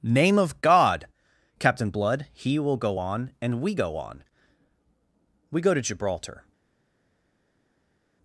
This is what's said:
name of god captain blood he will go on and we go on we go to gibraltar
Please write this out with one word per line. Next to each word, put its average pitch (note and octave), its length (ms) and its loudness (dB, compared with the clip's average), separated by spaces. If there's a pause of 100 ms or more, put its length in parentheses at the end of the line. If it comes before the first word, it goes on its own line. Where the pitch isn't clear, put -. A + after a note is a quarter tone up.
name D3+ 360 4
of E3 220 -2
god D3 440 4 (540)
captain A#2+ 320 0
blood A2+ 420 -2
he C3+ 240 -2
will C#3+ 200 -2
go G#2 220 -2
on G2+ 440 -6
and A#2+ 200 -2
we G3+ 140 -4
go F2+ 240 -4
on B1+ 280 -12 (1300)
we E3 120 -4
go F#3 100 4
to C#3+ 80 2
gibraltar F#2+ 680 -6 (1800)